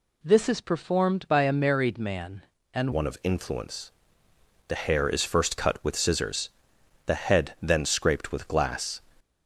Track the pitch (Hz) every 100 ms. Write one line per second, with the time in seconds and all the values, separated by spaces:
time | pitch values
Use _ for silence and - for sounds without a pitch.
0 | _ _ 151 214 - 226 - 165 - 180
1 | 185 185 - 147 139 143 139 139 127 113
2 | 104 95 87 98 - _ _ 127 135 147
3 | 107 - 92 90 - 64 50 - - _
4 | _ _ _ _ _ _ - 80 - 76
5 | 71 69 - 85 - - - - 76 -
6 | - 80 53 - - _ _ _ _ _
7 | - 78 - 92 73 - 82 80 73 -
8 | 85 73 - 69 - 78 67 62 - -
9 | _ _ _ _